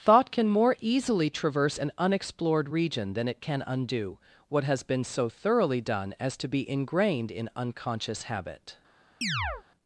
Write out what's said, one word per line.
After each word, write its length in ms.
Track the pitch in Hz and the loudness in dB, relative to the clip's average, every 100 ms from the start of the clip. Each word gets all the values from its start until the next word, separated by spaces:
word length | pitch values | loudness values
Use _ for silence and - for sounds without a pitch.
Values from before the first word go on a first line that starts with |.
Thought 280 | - 226 262 | 8 8 6
can 160 | - 220 | 0 2
more 300 | 208 240 247 | 4 4 2
easily 480 | 220 262 254 208 151 | 0 0 2 2 2
traverse 480 | - - 143 143 - | 0 -2 2 0 0
an 140 | 147 | -4
unexplored 720 | - 180 196 - - 170 156 139 | 0 0 0 -2 -2 2 2 0
region 440 | 160 170 127 98 | -2 0 -2 -2
than 160 | 98 120 | -2 -2
it 140 | 117 | -4
can 220 | - 139 - | -4 -4 -2
undo 500 | 131 120 123 98 98 _ - _ | -4 -2 -2 -4 -8 _ -20 _
what 160 | 143 | -2
has 180 | 139 135 | 0 -2
been 220 | - 131 | 0 -2
so 240 | 123 - 117 | -2 -2 -2
thoroughly 540 | - 202 240 170 127 | -2 0 2 2 0
done 340 | 113 104 98 - | -2 -4 -4 -6
as 200 | 131 - | -6 -4
to 100 | 143 | -4
be 200 | 139 120 | -2 -2
ingrained 640 | 139 135 165 208 139 113 | -4 -2 0 0 0 -4
in 180 | 92 117 | -6 -8
unconscious 680 | - 123 - 127 113 - 107 | -4 -6 -4 -6 -4 -4 -6
habit. 540 | - 104 87 78 - - _ _ _ _ 190 1077 906 508 _ _ | -6 -6 -6 -14 -18 -20 _ _ _ _ -6 -4 -4 -8 _ _